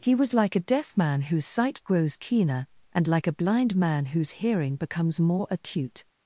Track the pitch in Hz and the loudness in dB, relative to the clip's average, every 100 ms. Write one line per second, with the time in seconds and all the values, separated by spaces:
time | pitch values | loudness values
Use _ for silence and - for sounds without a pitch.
0 | 247 247 277 240 208 196 - 262 302 - | 2 2 4 2 2 0 0 -2 0 0
1 | 156 143 143 165 - - 254 - - 180 | 0 0 0 -2 0 0 -2 -4 -2 0
2 | 156 - - 240 165 127 131 - _ 180 | 2 -2 -2 0 2 0 -6 -14 _ -2
3 | 160 165 170 151 180 233 247 185 170 147 | 2 2 0 -2 0 0 2 2 2 0
4 | 139 160 156 - 226 208 139 139 156 170 | -2 -2 -2 -2 -2 0 -2 -4 -6 -2
5 | 165 160 170 175 151 185 - 165 131 - | -2 0 0 0 -4 -6 -6 -6 -6 -10
6 | - _ | -18 _